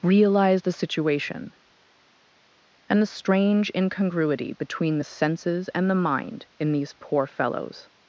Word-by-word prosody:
Realize 195 0 +5
the 180 - 0
situation, 155 -4 -2 1.4
and 210 - +5
the 215 - +3
strange 200 +1 +2
incongruity 180 -5 0
between 155 +1 -3
the 145 - -1
senses 170 +5 -2
and 185 +2 +2
the 190 -1 +2
mind 160 - -2
in 150 -1 0
these 145 0 -3
poor 140 -2 -1
fellows! - - -5
175 Hz, 125 wpm, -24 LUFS, 155-190 Hz, 1.4 s, Realize